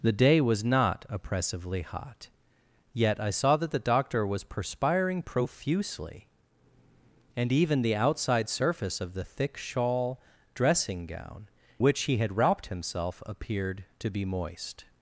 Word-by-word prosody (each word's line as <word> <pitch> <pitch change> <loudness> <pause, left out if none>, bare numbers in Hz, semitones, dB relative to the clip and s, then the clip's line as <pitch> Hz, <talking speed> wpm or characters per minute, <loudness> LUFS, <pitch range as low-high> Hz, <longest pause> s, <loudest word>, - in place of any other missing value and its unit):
The 115 - +5
day 135 +9 +7
was 115 -5 +2
not 130 0 +3
oppressively 90 -2 -4
hot, - - -12 0.6
yet 110 -3 +2
I 105 - -2
saw 135 +8 +4
that 165 +1 -3
the 150 - 0
doctor 120 -3 +1
was 100 0 -3
perspiring 175 - -1
profusely, 155 +8 -4 1.1
and 120 +1 -1
even 150 -2 +3
the 115 -1 +2
outside 120 -2 +2
surface 115 - -1
of 90 -1 -7
the 95 0 -5
thick 140 +7 -5
shawl 125 0 -1 0.4
dressing 90 -3 +2
gown, 95 +5 -12 0.3
which 140 +4 +4
he 135 -5 +1
had 105 -3 -1
wrapped 175 - +3
himself, 90 -1 -5
appeared 95 -2 -6 0.2
to 115 - -3
be 100 -1 -4
moist. 90 -3 -6
115 Hz, 140 wpm, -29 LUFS, 95-135 Hz, 1.1 s, day